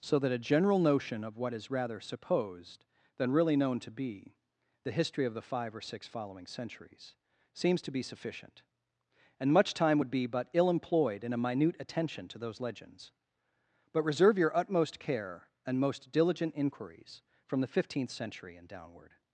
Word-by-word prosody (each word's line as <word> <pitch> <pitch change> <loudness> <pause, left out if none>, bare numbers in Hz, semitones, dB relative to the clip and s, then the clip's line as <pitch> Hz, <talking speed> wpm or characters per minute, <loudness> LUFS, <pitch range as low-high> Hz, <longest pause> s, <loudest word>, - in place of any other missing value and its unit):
So 150 - +3
that 135 -2 +1
a 125 - 0
general 165 +11 +4
notion 140 -8 +2
of 110 0 -10
what 125 0 -3
is 110 -2 -9
rather 125 -5 -3
supposed, 90 -2 -4 0.3
than 130 -1 0
really 160 +1 +5
known 135 -4 +2
to 120 - -13
be, 110 -3 -8 0.5
the - - -4
history 155 -4 0
of 115 - -6
the 115 - -7
five 120 -4 -5
or 110 - -10
six 100 -3 -10
following 95 -4 -10
centuries, - - -12 0.4
seems 175 0 +1
to - - -8
be 130 - -2
sufficient; - - -11 0.8
and 135 +3 +3
much 195 +3 +6
time 155 -3 +5
would 135 -4 +1
be 125 0 0
but 125 0 -3
ill 175 +1 +6
employed 160 - +1
in 120 +1 -4
a 120 0 -1
minute 140 +8 +2
attention 145 - -5
to - - -12
those 115 +1 -8
legends. 115 -5 -10 0.8
But 160 -1 +2
reserve 180 +8 +6
your 155 -2 +3
utmost 175 -3 +1
care, - - -5 0.2
and 130 +1 0
most 135 -1 -2
diligent 165 0 +2
inquiries, 140 -1 -6 0.2
from 135 - -1
the 130 - 0
fifteenth 145 -8 -1
century, 90 -6 -9
and 85 0 -22
downward. 85 -3 -18
130 Hz, 180 wpm, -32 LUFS, 115-155 Hz, 0.8 s, much